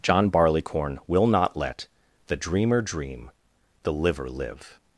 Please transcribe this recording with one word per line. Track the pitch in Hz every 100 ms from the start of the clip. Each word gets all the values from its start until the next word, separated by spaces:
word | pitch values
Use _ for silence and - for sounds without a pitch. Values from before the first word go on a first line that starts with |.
John | - 92 101
Barleycorn | 87 82 80 - 80 71 67
will | - 90 117
not | 101 90
let | 78 69 - - _ _ _
the | -
dreamer | 76 - 92 113 120
dream, | 107 80 69 62 57 _ _ _ _ _
the | -
liver | 76 85 80 65
live. | 65 62 50 - - _